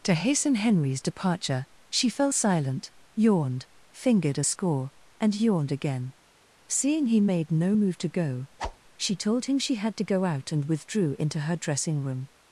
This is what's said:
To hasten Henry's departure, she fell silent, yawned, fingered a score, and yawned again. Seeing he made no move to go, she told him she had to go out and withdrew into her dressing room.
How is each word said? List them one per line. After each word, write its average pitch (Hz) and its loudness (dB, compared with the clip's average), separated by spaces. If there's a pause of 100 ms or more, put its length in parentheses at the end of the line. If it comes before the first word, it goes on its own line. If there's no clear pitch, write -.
To 185 4
hasten 269 0
Henry's 175 2
departure, 151 -2 (240)
she - 0
fell 277 0
silent, 160 0 (260)
yawned, 160 2 (260)
fingered 165 2
a 147 0
score, 139 -2 (280)
and 214 0
yawned 180 2
again. 131 -4 (560)
Seeing 294 0
he 226 4
made 185 2
no 175 2
move 202 2
to 160 -2
go, 135 -4 (480)
she 196 -2
told 226 -2
him 269 0
she 262 -2
had 208 -2
to 202 -2
go 190 0
out 156 -2
and 147 0
withdrew 160 -2
into 156 -2
her 160 -2
dressing 147 -2
room. 131 -6 (220)